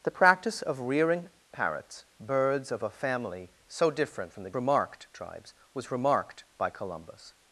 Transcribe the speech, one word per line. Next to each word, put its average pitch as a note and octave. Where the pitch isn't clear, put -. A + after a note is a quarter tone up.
The -
practice F#3
of C#3
rearing D#3+
parrots, -
birds C3+
of A2+
a G#2+
family G#2
so E3
different C3+
from G2+
the F#2+
remarked B2+
tribes, E2+
was C3
remarked B2+
by F#2
Columbus. -